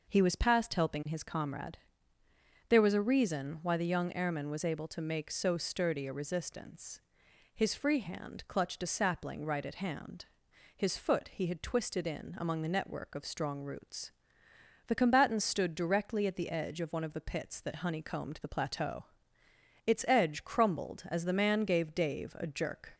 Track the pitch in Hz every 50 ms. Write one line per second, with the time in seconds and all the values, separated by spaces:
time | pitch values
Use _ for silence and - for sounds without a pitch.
0 | _ - - 196 185 180 - - - 240 240 233 220 - - 185 165 156 - 151
1 | 151 151 160 156 - - - 160 151 143 135 - - - 165 - _ _ _ _
2 | _ _ _ _ _ _ _ _ _ _ _ _ _ _ 233 226 214 208 202 208
3 | 202 226 269 269 247 180 160 139 135 143 160 156 160 175 170 165 170 170 180 175
4 | 175 175 - - 180 180 170 151 143 147 147 156 - 170 160 151 156 160 - -
5 | 160 156 160 156 151 - - - - 185 175 165 - - - - 180 170 156 143
6 | 139 135 131 139 147 - 180 180 - - - - - - 160 - - - - -
7 | _ _ _ _ _ _ _ _ _ _ _ - 220 214 - - - 285 302 269
8 | 185 160 185 - - - - - - - - 196 180 - - - 180 170 - -
9 | 208 185 170 - - 139 139 147 147 156 151 147 139 143 - - 196 185 139 -
10 | - - - 175 - _ _ _ _ _ _ _ - - _ _ 208 185 - -
11 | - - 254 - - - - - 190 170 175 160 - - - 240 - - - 185
12 | 165 165 147 - - - 170 - 170 170 160 160 156 160 180 190 - - 151 143
13 | - _ - 147 - - - - 160 147 143 143 143 143 139 - - _ - -
14 | - - _ _ _ _ _ _ _ _ - - - - _ _ _ - 233 -
15 | 254 240 226 262 277 - 220 214 - - - - 185 175 156 170 175 165 190 208
16 | 202 - - 208 208 196 185 - 170 - 160 160 151 - 151 165 170 156 - 165
17 | 160 156 151 160 _ - - 160 - - - - - - - 151 175 180 160 156
18 | 156 - - 151 - - 156 - - - - - 139 139 - - 160 - - -
19 | - _ _ _ _ _ _ _ _ _ _ _ _ _ _ _ _ - 226 -
20 | - - 262 247 180 156 151 - - - - - 226 208 165 - - - - -
21 | - - - 170 170 180 180 196 208 208 214 220 214 190 180 170 165 156 156 -
22 | 165 147 135 - - - - - - 160 143 - 170 - - - - - -